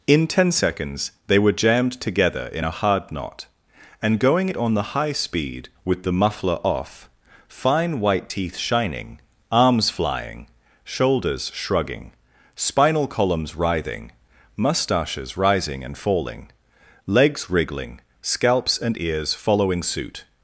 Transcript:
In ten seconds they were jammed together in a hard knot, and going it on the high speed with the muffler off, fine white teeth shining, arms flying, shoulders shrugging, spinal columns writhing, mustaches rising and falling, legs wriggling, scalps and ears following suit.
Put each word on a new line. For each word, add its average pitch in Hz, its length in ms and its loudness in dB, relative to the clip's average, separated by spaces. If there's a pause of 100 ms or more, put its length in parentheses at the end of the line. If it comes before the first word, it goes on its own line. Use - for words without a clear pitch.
In 156 200 6
ten 180 240 4
seconds 78 600 -2 (160)
they 98 100 6
were 104 140 6
jammed 120 480 2
together 87 480 0
in 80 180 -4
a 80 80 -2
hard 98 400 0
knot, - 360 -10 (540)
and 110 180 2
going 170 300 4
it 185 100 -4
on 113 180 0
the 104 180 0
high 147 200 -2
speed 67 560 -6 (160)
with 90 180 0
the 90 100 0
muffler 92 500 0
off, 71 460 -4 (400)
fine 156 500 -2
white 101 300 0
teeth 92 300 -6
shining, 67 640 -4 (300)
arms 120 380 4
flying, 60 580 -4 (360)
shoulders 113 720 0
shrugging, 67 560 -2 (460)
spinal 147 500 2
columns 82 480 0
writhing, 76 560 -2 (460)
mustaches 92 800 -2
rising 87 480 0
and 69 120 -10
falling, 64 520 -4 (580)
legs 135 420 2
wriggling, 73 520 -2 (200)
scalps - 560 0
and 117 220 -2
ears 78 340 -2
following 98 480 2
suit. - 440 -8 (180)